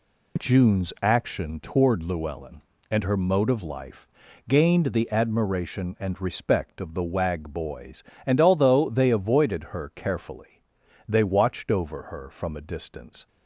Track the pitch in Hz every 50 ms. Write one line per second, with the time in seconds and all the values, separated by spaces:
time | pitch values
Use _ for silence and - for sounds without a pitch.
0 | _ _ _ _ _ _ _ - - - 123 135 127 110 101 95 90 85 - _
1 | - 107 117 120 - - - - 87 78 80 78 - - - 135 131 131 117 87
2 | 80 87 90 82 80 78 69 - 67 - - - _ _ _ _ _ _ 107 107
3 | 90 92 101 98 90 92 95 98 107 113 127 110 92 78 71 69 67 67 - -
4 | _ _ _ _ - - - - _ - 135 143 160 170 175 175 160 135 98 113
5 | 110 - 110 110 113 113 107 113 110 95 95 90 87 - - - 90 90 87 _
6 | 98 95 90 - 95 90 - - - - 127 101 - _ _ - 95 80 80 90
7 | 87 85 87 95 92 92 87 80 76 73 71 85 80 78 71 64 64 - - -
8 | _ - - - - 139 131 131 160 180 185 156 143 131 127 139 156 127 113 127
9 | 131 127 117 101 92 107 120 147 156 120 95 82 78 - - 87 76 71 _ -
10 | - 107 92 82 - - 78 - - _ _ _ _ _ _ _ _ _ _ _
11 | _ - 107 110 110 95 92 98 110 123 - - - - 110 95 85 73 76 69
12 | 69 - 85 76 67 67 - - - 82 78 76 73 80 87 78 - - - -
13 | 62 - - - - _ _ _ _